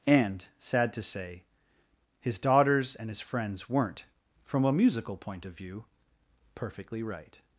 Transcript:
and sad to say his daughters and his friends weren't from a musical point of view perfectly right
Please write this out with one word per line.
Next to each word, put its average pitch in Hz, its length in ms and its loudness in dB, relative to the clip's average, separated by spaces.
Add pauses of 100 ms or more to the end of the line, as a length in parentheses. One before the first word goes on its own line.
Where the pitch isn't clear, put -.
and 110 380 2 (120)
sad 120 360 0
to 110 100 -6
say 90 400 -10 (760)
his 117 200 -4
daughters 139 560 4
and 113 140 -8
his 110 140 -8
friends 104 480 -6
weren't 117 360 0 (400)
from 135 200 0
a 135 60 4
musical 143 460 2
point 92 280 -12
of 90 120 -12
view 95 280 -10 (720)
perfectly 113 480 -8
right 92 360 -10 (200)